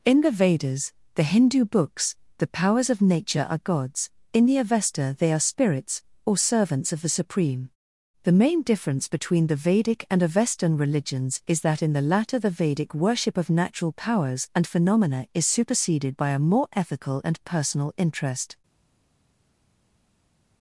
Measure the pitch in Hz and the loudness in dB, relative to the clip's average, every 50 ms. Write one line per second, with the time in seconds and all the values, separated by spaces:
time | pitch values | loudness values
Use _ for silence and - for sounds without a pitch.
0 | _ 233 262 294 302 320 233 185 190 185 170 151 - 135 131 139 - - _ - | _ 4 4 4 4 2 2 2 2 2 4 2 0 -4 -4 -4 -6 -8 _ -18
1 | - - _ - 160 147 180 226 254 254 254 269 240 208 - 208 151 - _ - | -20 -8 _ -2 0 2 4 4 4 6 4 2 0 2 2 0 0 0 _ -6
2 | - - - - - - - - 165 - - 160 175 196 214 247 254 247 247 190 | -6 -6 -6 -10 -20 -20 -6 -6 -6 -4 -2 -2 0 2 2 2 2 0 0 2
3 | 202 190 175 160 - - - 156 139 - 165 156 _ - 175 147 131 131 - - | 4 2 2 2 -2 -2 -2 -2 -2 -2 -4 -6 _ -2 -2 -2 -2 -4 -6 -8
4 | - - _ - - _ - 226 233 254 269 269 247 196 233 220 190 - - 160 | -8 -8 _ -20 -20 _ 2 2 4 4 4 0 0 0 0 0 0 -2 -2 -2
5 | 139 135 139 - 175 165 156 156 - - - - 269 208 147 135 - - - - | -4 -4 0 0 0 2 2 0 0 -2 0 0 2 2 2 -2 -4 -8 -10 -10
6 | _ - - _ _ 214 208 175 - - 240 226 208 165 143 135 165 - 175 151 | _ -18 -20 _ _ -2 0 0 0 2 2 2 2 2 0 -2 -2 -4 -6 -4
7 | 170 156 - - 165 _ - 202 170 143 131 127 127 - _ _ _ _ _ _ | -4 -4 -2 -2 -4 _ -2 -2 0 0 -2 -4 -8 -12 _ _ _ _ _ _
8 | _ _ _ _ _ - 175 190 226 294 349 330 277 - 220 185 - 156 135 135 | _ _ _ _ _ 4 4 6 6 4 2 0 0 0 -2 0 0 -4 -4 -4
9 | - - - 160 - - 180 170 165 156 156 143 147 175 185 214 226 226 226 _ | -4 -4 -6 -6 -2 0 2 2 2 2 0 0 0 2 2 2 2 0 -2 _
10 | - _ 175 180 180 160 160 196 233 - - - 190 165 160 147 147 139 147 147 | -4 _ 0 2 2 2 2 0 0 0 -2 -2 0 0 0 0 0 0 0 -2
11 | 147 - 139 131 131 131 - - _ - 170 156 - 165 156 151 165 156 147 143 | -4 -4 -6 -4 -4 -4 -6 -6 _ -2 -2 0 0 -2 0 0 0 0 0 0
12 | 143 147 180 208 220 - - 254 208 208 170 - 170 151 143 147 - - - 147 | 0 2 0 0 0 -2 -4 -2 -2 -2 -2 0 -2 -2 0 -2 -4 -6 -4 -2
13 | 165 208 240 - - 220 - 185 165 - 165 170 180 - - - 180 165 156 - | 0 0 0 0 -4 -2 -2 -2 -2 0 0 0 0 -2 -4 -6 -6 -6 -6 -6
14 | - 214 240 208 147 131 127 131 - - _ 175 170 - - 175 170 180 208 226 | -4 -2 0 0 0 -2 -2 -6 -8 -4 _ -2 -2 0 0 0 2 4 4 2
15 | 208 151 131 127 131 _ _ 170 156 - - - 233 - 254 - - - 165 147 | 2 2 -2 -4 -6 _ _ -2 -2 0 0 0 -2 -2 -2 -2 0 0 0 0
16 | 139 135 135 - 147 143 139 139 147 160 196 247 285 - - - 170 - 151 - | -2 -4 -4 -2 -2 -2 0 0 2 2 2 2 0 -2 -2 -4 -4 -4 -6 -8
17 | - 139 135 139 - 165 165 - _ - 175 160 143 - - 147 143 147 - - | -6 -6 -6 -4 -2 -4 -4 -4 _ -6 -4 -2 -2 -2 -2 -2 -4 -4 -2 -2
18 | 180 160 - - 156 135 127 - - - - _ _ _ _ _ _ _ _ _ | -2 -2 -2 -2 -6 -4 -4 -6 -10 -10 -12 _ _ _ _ _ _ _ _ _
19 | _ _ _ _ _ _ _ _ _ _ _ _ _ _ _ _ _ _ _ _ | _ _ _ _ _ _ _ _ _ _ _ _ _ _ _ _ _ _ _ _
20 | _ _ _ _ _ _ _ _ _ _ _ _ _ | _ _ _ _ _ _ _ _ _ _ _ _ _